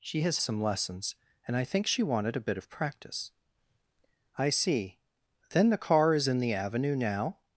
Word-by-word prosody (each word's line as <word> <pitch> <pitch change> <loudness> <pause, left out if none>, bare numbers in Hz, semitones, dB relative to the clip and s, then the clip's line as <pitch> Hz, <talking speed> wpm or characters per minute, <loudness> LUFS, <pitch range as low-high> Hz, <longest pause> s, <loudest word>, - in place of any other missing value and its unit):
She 155 - -3
has 165 -1 +2
some 110 -3 0
lessons, 95 -2 -2 0.3
and 120 - -3
I 130 - +1
think 195 +10 -1
she 245 - +3
wanted 115 - -1
a 125 - -5
bit 95 - -1
of 95 - -11
practice." - - -6 1.1
"I 135 +2 +1
see. 100 -9 +1 0.5
Then 195 +7 +6
the 210 - +3
car 160 -2 +5
is 145 -2 +2
in 130 -1 +1
the 120 -2 0
avenue 120 +8 -1
now?" 105 -5 -2
125 Hz, 180 wpm, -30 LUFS, 105-155 Hz, 1.1 s, Then